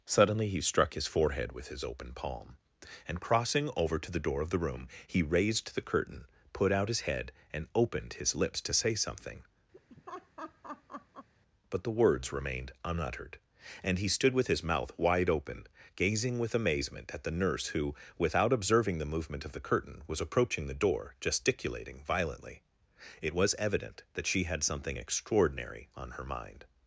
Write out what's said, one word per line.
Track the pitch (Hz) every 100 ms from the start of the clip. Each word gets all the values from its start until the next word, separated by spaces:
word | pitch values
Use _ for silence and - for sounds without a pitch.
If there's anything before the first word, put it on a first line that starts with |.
Suddenly | - - 101 107 107
he | 92
struck | - - 69
his | - -
forehead | 85 76 69 60
with | 62 -
his | -
open | 64 60 62
palm, | 64 71 58 58 - _ _ - - -
and | 87
crossing | - 117 120 143 147 -
over | 82 80
to | -
the | 87
door | 76 69
of | 78
the | 92
room, | 80 62 65 - -
he | 92
raised | 76 90 104 113 -
the | -
curtain, | - 87 - 65 - _ _
put | - 95
out | 98 104
his | 117
head, | - 65 58 - _
and | 76 80
opened | 113 120 67 58
his | - -
lips | - 87 -
to | -
say | - 113
something; | 110 - - - - - _ _ - _ - 359 359 _ - 320 _ 269 240 _ - _ 214 - _ _ _ _
but | 92
the | -
words | 110 110 67 -
remained | 69 69 64 65 -
unuttered, | 82 85 67 - - - _ _ - -
and | 95 92
he | 101
stood | - 131
with | 127 120
his | 76
mouth | 78 76 62 -
wide | 85 90 87
open, | 78 69 57 - - - -
gazing | 92 110 123 120
with | 117
amazement | 117 104 73 67 55 -
at | 69
the | 80
nurse | 82 92 67 -
who, | 80 73 - - -
without | 80 90 110
observing | 127 95 117 101 82
the |
movement | 73 80 78 71
of | 71
the | 69 -
curtain, | - - 65 69
was | 78
approaching | 85 127 120 - 69
the | 69
door, | 101 67 - -
gesticulating | - - - - 76 58 62 65
violently; | 71 87 82 57 62 - _ _ _ _ - -
it | 80
was | 85 101
evident | - 104 101 57 - -
that | - -
she | 95
had | 82 80
something | - 73 71
extraordinary | 65 - - - 110 80 64 58 57 - -
on | 62
her | 64
mind. | 65 62 50 50 - _